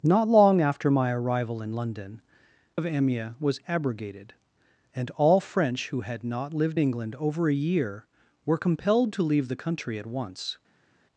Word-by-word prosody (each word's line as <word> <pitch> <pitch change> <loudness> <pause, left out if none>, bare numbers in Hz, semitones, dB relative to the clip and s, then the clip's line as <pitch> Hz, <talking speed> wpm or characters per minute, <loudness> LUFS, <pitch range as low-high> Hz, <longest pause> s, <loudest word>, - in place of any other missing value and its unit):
Not 200 +8 +5
long 200 -5 +8
after 145 -1 +1
my 130 -3 +3
arrival 120 -1 -2
in 110 0 -7
London, 115 -2 -7 0.5
of 170 - -3
Amiens 130 -8 -1
was 140 -3 0
abrogated, 110 - -5 0.6
and 125 0 -5
all 165 +6 +6
French 135 -11 -2
who 130 -5 -4
had 120 -1 -8
not 120 +5 -5
lived 160 +1 -1
England 120 -7 -1
over 155 +2 -1
a 145 - +3
year 140 - -2 0.4
were 160 +2 +3
compelled 200 +8 +2
to 190 - 0
leave 150 -4 +1
the 130 - -4
country 145 -9 -5
at 105 - -10
once. 115 -6 -7
140 Hz, 160 wpm, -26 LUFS, 120-160 Hz, 0.6 s, long